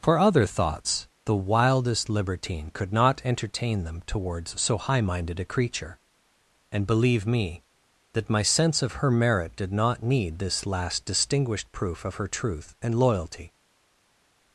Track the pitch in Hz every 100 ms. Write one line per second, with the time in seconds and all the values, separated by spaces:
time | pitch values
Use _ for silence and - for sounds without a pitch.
0 | - 160 202 160 98 - 82 71 - -
1 | - _ - 104 95 110 127 131 123 113
2 | - 104 98 90 - 85 76 - 95 107
3 | 127 135 127 120 110 - 120 104 80 82
4 | - 107 92 85 80 - - 110 - 131
5 | 101 90 85 87 92 - 120 - 82 -
6 | _ _ _ _ _ _ _ 104 98 113
7 | 123 117 98 120 92 82 _ _ _ _
8 | _ 113 104 107 104 - 165 151 131 -
9 | 139 117 117 104 85 - 95 101 117 120
10 | 113 135 87 80 95 - 101 92 87 -
11 | - 95 - 143 127 101 - - 98 82
12 | 98 - 98 - 120 78 - - 120 117
13 | 127 101 82 - - _ _ _ _ _
14 | _ _ _ _ _